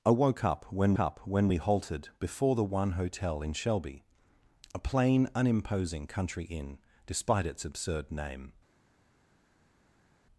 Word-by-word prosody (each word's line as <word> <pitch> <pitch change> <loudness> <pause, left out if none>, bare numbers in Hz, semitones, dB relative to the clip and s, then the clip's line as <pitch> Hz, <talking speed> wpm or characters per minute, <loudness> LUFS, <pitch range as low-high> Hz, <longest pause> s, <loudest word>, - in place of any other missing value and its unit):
I - - +5
woke 130 +1 +5
up - - +1
when 100 +1 +4
up 100 - 0
when 100 0 +4
we 90 - +3
halted 90 -4 -1
before 135 -1 +2
the 115 - +2
one 100 -1 0
hotel 90 -3 -3
in 75 +1 -4
Shelby 80 - -2 0.7
a - - -6
plain, 130 0 +4
unimposing 105 -10 +1
country 90 -2 -4
inn, 70 -5 -9 0.3
despite - - +1
its - - -6
absurd 80 -2 -4
name. 75 -4 -9
95 Hz, 135 wpm, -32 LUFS, 80-110 Hz, 0.7 s, I